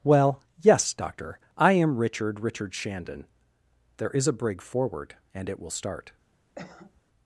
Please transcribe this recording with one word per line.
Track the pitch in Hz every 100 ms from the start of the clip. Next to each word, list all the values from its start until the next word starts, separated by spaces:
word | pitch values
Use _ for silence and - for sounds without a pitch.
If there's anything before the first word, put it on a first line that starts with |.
"Well, | 143 147 139 135 _ _
yes, | 208 170 -
doctor, | - 82 - 78 - _ -
I | 170
am | 190 160 120
Richard | 113 - 107 104
Richard | 110 - 104
Shandon; | - 110 95 80 71 - _ _ _ _ _ _ -
there | 110
is | 135 131
a |
brig | 113 117 92
Forward, | - 123 131 78 71 - _
and | 95 95
it | 98
will | 82
start." | - 101 87 - _ _ _ _ - 180 - - _ _ _